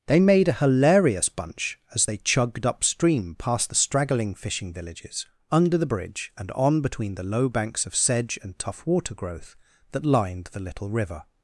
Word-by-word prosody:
They 150 +6 +6
made 190 0 +6
a 170 - +4
hilarious 140 - +4
bunch - - -7
as - - +5
they 110 -1 +1
chugged 120 - 0
upstream 120 - +1
past 120 +4 -2
the - - -13
straggling 135 -8 +1
fishing 100 -4 -6
villages, 85 -2 -10 0.2
under 175 +3 +4
the 170 -1 -1
bridge, 115 - -6
and 100 - -10
on 140 +4 +2
between 110 -7 -5
the 90 - -10
low 115 +8 -1
banks 115 -2 -2
of 95 - -13
sedge 120 -3 +2
and 95 -3 -14
tough 100 - -9
water 165 -9 -1
growth 90 -5 -11 0.4
that 135 +3 -6
lined 95 - +1
the 100 - -12
little 95 +2 -10
river. 110 -3 -5
120 Hz, 180 wpm, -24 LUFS, 100-145 Hz, 0.4 s, They